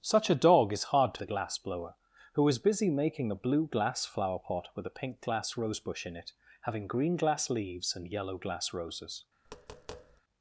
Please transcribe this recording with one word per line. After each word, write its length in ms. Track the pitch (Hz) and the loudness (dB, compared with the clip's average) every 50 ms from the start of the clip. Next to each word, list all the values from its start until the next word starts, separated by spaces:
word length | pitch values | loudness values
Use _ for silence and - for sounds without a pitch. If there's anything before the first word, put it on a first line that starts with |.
| - | 0
"Such 280 | - - 214 214 - | 4 4 4 6 4
a 40 | 170 | 2
dog 380 | 127 - 165 180 147 113 101 104 | 6 8 8 8 8 6 4 0
is 120 | 98 - | -4 -2
hard 280 | - - 139 131 104 - | 2 4 4 4 4 2
to 80 | - | -6
the 60 | 101 | -6
glass 320 | 95 104 98 92 - - | -2 -2 -2 -2 -4 -8
blower, 380 | - _ 98 92 87 85 87 - _ _ _ _ - - - _ | -8 _ -4 -4 -4 -6 -8 -12 _ _ _ _ -20 -20 -4 _
who 80 | 147 | 4
was 160 | 147 147 139 117 | 4 4 4 4
busy 320 | - 202 214 - 220 185 | 2 2 2 4 0 0
making 400 | 147 139 147 156 - - 127 110 | 2 2 0 0 0 -2 -2 -2
a 40 | 101 | -2
blue 320 | 98 - 127 139 151 160 | -2 0 2 2 2 2
glass 380 | 147 - 110 107 120 127 - - | 2 0 2 2 2 0 -4 -8
flower 340 | - - 113 98 95 92 90 | -4 -2 -2 0 0 -2 -4
pot 300 | - - 95 90 - - _ | -4 -4 -4 -4 -4 -6 _
with 100 | 104 92 | -8 -10
a 60 | 92 | -8
pink 320 | _ - - 131 123 _ | _ -8 -8 -8 -8 _
glass 360 | - 123 113 110 101 - - | -4 -4 -2 -2 -4 -4 -4
rosebush 480 | 123 113 110 104 - _ 95 85 - - | -4 -2 -2 -4 -4 _ -8 -8 -6 -8
in 120 | 87 85 | -10 -10
it, 160 | 85 - - _ _ _ - - _ | -10 -14 -16 _ _ _ -20 -20 _
having 260 | - - 107 107 101 95 | -8 -6 -6 -4 -6 -4
green 280 | 117 123 143 165 180 | -2 0 0 0 0
glass 320 | 170 165 156 151 156 - - | 2 2 0 0 0 -2 -2
leaves 460 | 127 113 101 92 87 90 - - - | -2 -2 -2 -4 -6 -6 -6 -6 -6
and 140 | 95 85 85 | -6 -8 -6
yellow 300 | 104 104 98 95 95 92 | -6 -4 -4 -4 -6 -6
glass 340 | - 95 87 87 - - | -6 -6 -4 -4 -6 -6
roses. 520 | - 90 85 80 78 - 82 76 - - - _ _ _ _ _ - - - - - - _ - - - - _ _ _ _ _ _ _ | -4 -6 -6 -6 -8 -12 -12 -12 -12 -14 -16 _ _ _ _ _ -18 -18 -16 -18 -20 -16 _ -16 -16 -16 -18 _ _ _ _ _ _ _